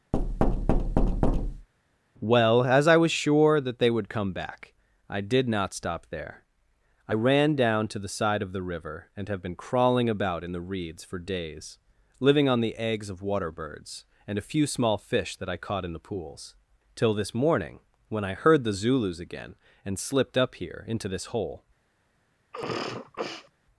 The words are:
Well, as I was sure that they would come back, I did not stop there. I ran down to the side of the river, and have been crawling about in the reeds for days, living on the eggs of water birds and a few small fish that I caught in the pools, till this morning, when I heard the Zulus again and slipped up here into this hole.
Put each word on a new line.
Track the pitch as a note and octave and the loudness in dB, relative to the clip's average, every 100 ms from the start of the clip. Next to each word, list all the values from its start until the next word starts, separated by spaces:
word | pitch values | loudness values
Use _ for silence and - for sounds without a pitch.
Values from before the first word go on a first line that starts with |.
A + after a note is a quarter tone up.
| _ - - - - - - - - - - - - - - - - _ _ _ _ _ | _ -2 0 2 2 4 2 2 4 4 4 4 2 2 -2 -8 -18 _ _ _ _ _
Well, | G#2+ A#2+ A2+ A#2+ | 2 4 6 4
as | B2+ C3 D3+ | 6 4 6
I | E3 | 6
was | E3 | 6
sure | - D3 D3+ D3+ D3+ | 2 2 6 6 4
that | B2+ A2+ | 0 2
they | A#2+ | 2
would | A#2 G#2 | 2 -2
come | A2+ G2 | -4 -4
back, | F2 E2 - - _ _ _ _ | -4 -8 -12 -20 _ _ _ _
I | G2+ | -8
did | G2+ B2+ B2+ | 0 0 2
not | G#2+ F#2 | 0 -2
stop | - F#2 E2 _ | -4 -6 -6 _
there. | D#2 - - _ _ _ _ _ _ - | -10 -10 -16 _ _ _ _ _ _ -4
I | |
ran | A2 A#2+ C#3 D3 D3 | 0 4 4 4 4
down | A#2 A2 G#2+ | 2 2 -2
to | G#2+ | -6
the | G2 | -8
side | - G#2+ G#2 | -2 0 0
of | G2 | -2
the | F#2+ | -6
river, | F2+ E2+ D#2+ D#2+ - - | -6 -8 -8 -14 -14 -12
and | F#2+ | -8
have | G2 | -6
been | F2+ E2+ | -8 -10
crawling | - B2+ B2 B2 A#2 | -4 2 4 4 2
about | G#2 G2 E2 | 0 -2 -2
in | F2 | -6
the | F2+ | -8
reeds | F2+ G2 E2 D#2 | -6 -6 -6 -10
for | - F#2 | -12 -10
days, | F2 F#2 E2 D2+ - - _ _ _ _ | -6 -6 -6 -12 -16 -20 _ _ _ _
living | C3 D3 C#3 | 4 4 4
on | A#2+ | 2
the | A2+ - | 0 -2
eggs | A2+ A2 G#2 | -4 -4 -6
of | F#2 | -8
water | G2 G2 E2+ | -4 -2 -2
birds | D#2+ D#2 D#2 - - _ _ - | -8 -12 -12 -16 -18 _ _ -6
and | G2+ | -6
a | - | -2
few | D#3 | 0
small | C#3+ - A#2 G2+ | 0 0 0 0
fish | - A2+ F2+ - | -2 -2 -2 -8
that | F#2 | -8
I | F2+ | -8
caught | - G2 | -4 -6
in | F2+ | -4
the | D#2+ | -10
pools, | - G2+ D2+ C2+ - _ _ _ _ | -8 -10 -10 -14 -20 _ _ _ _
till | - A#2 | 0 0
this | G#2 G2+ | 2 -2
morning, | A#2 D3 C#3+ D2 B1 _ _ _ | 0 0 0 -2 -12 _ _ _
when | G#2+ | -4
I | G2 | -4
heard | F#2+ D#3 D#3+ | 2 4 6
the | A2+ | 4
Zulus | G2 A2 C3+ G2+ E2 | -2 0 2 0 -4
again | E2+ C#2+ A1+ - _ _ | -12 -12 -14 -18 _ _
and | G2+ G2 | -8 -8
slipped | - C#3 A#2 B2+ | -2 -2 0 0
up | B2+ | -2
here | - E2+ - G2+ | -4 -12 -12 -8
into | F2 F#2+ | -6 -6
this | F#2 - | -8 -6
hole. | A#2 E2 B1 _ _ _ _ _ _ _ _ _ - - - - - - - - - - _ _ | -6 -6 -10 _ _ _ _ _ _ _ _ _ -10 -8 -6 -6 -10 -14 -10 -10 -10 -18 _ _